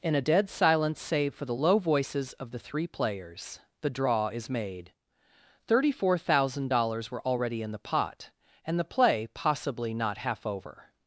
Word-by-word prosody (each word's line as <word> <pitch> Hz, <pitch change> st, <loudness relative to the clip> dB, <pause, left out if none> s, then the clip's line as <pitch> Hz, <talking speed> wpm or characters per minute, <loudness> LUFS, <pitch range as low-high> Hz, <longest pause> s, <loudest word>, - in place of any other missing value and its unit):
In 160 Hz, -4 st, +1 dB
a 140 Hz, -, +3 dB
dead 170 Hz, +9 st, +4 dB
silence, 155 Hz, -3 st, +3 dB
save 145 Hz, -3 st, 0 dB
for -, -, -8 dB
the 120 Hz, -3 st, -3 dB
low 165 Hz, -, +5 dB
voices 140 Hz, -6 st, 0 dB
of 125 Hz, -3 st, -11 dB
the 120 Hz, -, -6 dB
three 155 Hz, +7 st, -4 dB
players, 95 Hz, -, -5 dB, 0.2 s
the 145 Hz, -, 0 dB
draw 125 Hz, -5 st, +1 dB
is 115 Hz, +1 st, -7 dB
made. 95 Hz, -8 st, -6 dB, 0.7 s
Thirty 265 Hz, +6 st, +5 dB
four 185 Hz, -9 st, +2 dB
thousand 135 Hz, -3 st, +1 dB
dollars 115 Hz, -2 st, 0 dB
were 125 Hz, -, -8 dB
already 120 Hz, -3 st, -1 dB
in 110 Hz, -, -6 dB
the 105 Hz, -, -8 dB
pot, -, -, -3 dB, 0.3 s
and 165 Hz, +2 st, -2 dB
the -, -, +1 dB
play 165 Hz, -, +3 dB
possibly 140 Hz, -7 st, -2 dB
not 110 Hz, -2 st, -2 dB
half -, -, -4 dB
over. 100 Hz, -3 st, -8 dB
130 Hz, 180 wpm, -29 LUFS, 115-155 Hz, 0.7 s, low